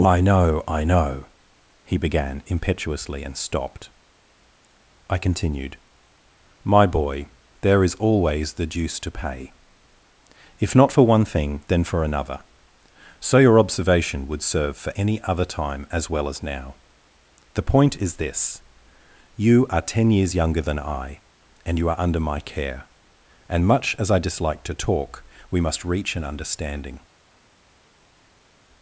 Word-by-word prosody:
"I 90 Hz, -2 st, +6 dB
know, 90 Hz, -4 st, +4 dB
I 80 Hz, -1 st, -2 dB
know" 80 Hz, -6 st, +1 dB, 0.6 s
he -, -, -2 dB
began 70 Hz, +1 st, -3 dB
impetuously 85 Hz, -6 st, -4 dB
and 70 Hz, -1 st, -11 dB
stopped. -, -, -6 dB, 1.2 s
I 100 Hz, -, 0 dB
continued: 75 Hz, -8 st, -3 dB, 0.9 s
"My 100 Hz, 0 st, +6 dB
boy, 70 Hz, -5 st, -3 dB, 0.3 s
there 100 Hz, -1 st, +5 dB
is 90 Hz, -1 st, +2 dB
always 85 Hz, -8 st, +1 dB
the 85 Hz, +1 st, -4 dB
deuce 80 Hz, +1 st, -4 dB
to -, -, -7 dB
pay. 65 Hz, -1 st, -10 dB, 1.0 s
If -, -, -2 dB
not 135 Hz, +1 st, +8 dB
for 135 Hz, -4 st, +7 dB
one 110 Hz, -2 st, +5 dB
thing, 75 Hz, -5 st, -4 dB
then 85 Hz, -2 st, +2 dB
for 85 Hz, -1 st, -2 dB
another. 75 Hz, -2 st, -5 dB, 0.7 s
So 130 Hz, -, +4 dB
your 120 Hz, -4 st, +9 dB
observation 90 Hz, -8 st, +2 dB
would 75 Hz, 0 st, -7 dB
serve 75 Hz, -2 st, -1 dB
for -, -, -7 dB
any 105 Hz, +2 st, -1 dB
other 90 Hz, -1 st, -1 dB
time 70 Hz, -5 st, -6 dB
as 85 Hz, 0 st, -3 dB
well 75 Hz, -2 st, -2 dB
as 70 Hz, +1 st, -8 dB
now. 70 Hz, -1 st, -9 dB, 0.8 s
The -, -, -2 dB
point 140 Hz, +1 st, +4 dB
is 95 Hz, -5 st, -4 dB
this: -, -, -3 dB, 0.7 s
you 120 Hz, +3 st, +5 dB
are 85 Hz, +1 st, -1 dB
ten 115 Hz, 0 st, +4 dB
years 95 Hz, -3 st, +2 dB
younger 80 Hz, -1 st, +1 dB
than 75 Hz, 0 st, -3 dB
I, 70 Hz, -1 st, -8 dB, 0.4 s
and 85 Hz, 0 st, -2 dB
you 85 Hz, 0 st, +1 dB
are 80 Hz, -, -2 dB
under 85 Hz, -2 st, 0 dB
my 75 Hz, -2 st, -3 dB
care; 70 Hz, -2 st, -8 dB, 0.6 s
and 85 Hz, 0 st, +1 dB
much -, -, +3 dB
as -, -, -1 dB
I -, -, +5 dB
dislike -, -, -3 dB
to -, -, -6 dB
talk, -, -, -3 dB, 0.2 s
we 90 Hz, -, 0 dB
must 80 Hz, +1 st, -2 dB
reach 90 Hz, +3 st, -2 dB
an 85 Hz, -, -5 dB
understanding." 70 Hz, -2 st, -7 dB
85 Hz, 145 wpm, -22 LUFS, 75-95 Hz, 1.2 s, your